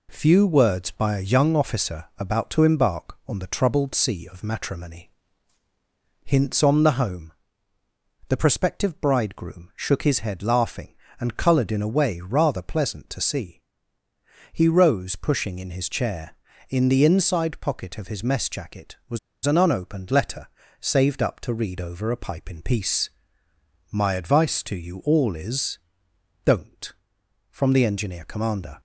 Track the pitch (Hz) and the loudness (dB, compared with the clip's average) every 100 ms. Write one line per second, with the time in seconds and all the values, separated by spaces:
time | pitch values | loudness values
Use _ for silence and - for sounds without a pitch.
0 | - - 151 185 202 151 113 92 - - | -20 0 6 6 6 6 4 2 -6 -2
1 | 107 104 95 127 151 160 - 107 - 80 | 0 0 2 4 4 2 0 -2 -4 -8
2 | - - 95 110 - - 160 156 117 85 | -12 -10 -2 -2 0 4 4 4 2 0
3 | - - - 98 92 - 127 139 139 - | -12 -18 -8 -8 -6 0 2 2 -2 -2
4 | - 90 82 92 107 110 - 85 87 85 | -2 -4 -8 -10 -6 -6 -6 -8 -10 -14
5 | - _ _ _ _ _ _ _ _ _ | -20 _ _ _ _ _ _ _ _ _
6 | _ _ - 139 139 - 143 147 156 123 | _ _ 0 2 2 2 4 4 4 2
7 | 113 90 80 _ _ _ _ _ _ _ | -2 -4 -12 _ _ _ _ _ _ _
8 | _ _ - - 147 - 180 _ 196 - | _ _ -4 2 2 2 -2 _ -4 -2
9 | 147 131 107 - 87 - 87 - - 139 | 0 2 0 -6 -12 -12 -18 -12 0 2
10 | 147 135 113 92 104 120 117 - - _ | 2 0 -4 -4 0 2 0 -4 -16 _
11 | _ - 120 - 170 160 104 107 107 131 | _ -6 -6 0 2 4 2 -2 0 0
12 | 135 85 92 131 165 92 - 156 135 78 | 0 -2 -2 2 2 0 -4 -2 -2 -6
13 | - - - 143 90 _ _ _ _ _ | -14 -6 -4 -4 -6 _ _ _ _ _
14 | _ _ _ _ - - 165 165 175 101 | _ _ _ _ -16 2 4 6 6 4
15 | 92 - - 139 - 90 92 90 - - | -4 -6 -2 -2 -2 -6 -8 -8 -6 -4
16 | 120 87 78 _ _ _ - 131 127 131 | -4 -4 -10 _ _ _ -6 0 2 4
17 | 151 190 - 175 165 - - - 92 - | 6 4 2 0 -2 -4 -6 -6 -8 -10
18 | 95 104 117 135 - - 85 92 - - | -8 -4 -2 -2 -2 -8 -12 -16 -18 -20
19 | _ 117 _ _ 143 160 180 110 90 98 | _ -10 _ _ 0 2 4 2 -4 -10
20 | 92 135 - - - _ _ _ - 139 | 0 0 0 -12 -16 _ _ _ -2 2
21 | 135 139 113 - - 113 107 90 87 87 | 2 2 -4 -2 -6 -4 -4 -4 -8 -4
22 | 110 120 - 82 - 82 - 120 - - | -4 -4 -6 -8 -10 -8 0 0 0 -4
23 | - _ _ _ _ _ _ _ _ 104 | -6 _ _ _ _ _ _ _ _ -2
24 | 101 92 87 147 165 - - 95 87 92 | 0 0 2 2 2 -2 -6 -8 -6 -6
25 | - 156 120 80 92 135 - - _ _ | 2 2 2 -2 -6 -6 -6 -10 _ _
26 | _ _ _ _ - 107 - _ - _ | _ _ _ _ 2 2 -2 _ -18 _
27 | _ _ _ _ _ - 135 135 117 101 | _ _ _ _ _ -2 2 4 2 -2
28 | 101 87 - 107 113 104 73 - | -6 -10 -10 -4 -2 -4 -8 -14